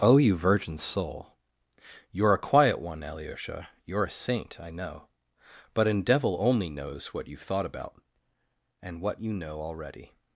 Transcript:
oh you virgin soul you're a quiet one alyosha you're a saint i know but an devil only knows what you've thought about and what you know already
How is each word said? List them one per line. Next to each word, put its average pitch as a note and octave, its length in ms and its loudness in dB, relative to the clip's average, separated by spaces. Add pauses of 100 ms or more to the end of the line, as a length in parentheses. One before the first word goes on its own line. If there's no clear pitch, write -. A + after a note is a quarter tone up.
oh B2 140 8
you B2+ 180 6
virgin E2+ 440 2
soul - 560 -2 (760)
you're G#2 220 4
a F#2+ 60 4
quiet C3+ 400 4
one D#2+ 240 -8
alyosha D#2 640 -10 (180)
you're G2 200 -2
a - 40 -14
saint - 500 -2
i E2+ 120 -12
know D#2+ 320 -10 (720)
but A2 120 4
an G#2 140 2
devil A#2+ 380 2
only G#2 320 2
knows C#2 420 -8
what - 140 -6
you've C#2+ 140 -14
thought F#2+ 260 -2
about - 260 -10 (880)
and F2 180 -10
what F#2+ 220 -4
you A2 100 -4
know D#2+ 300 -6
already D#2+ 520 -10 (220)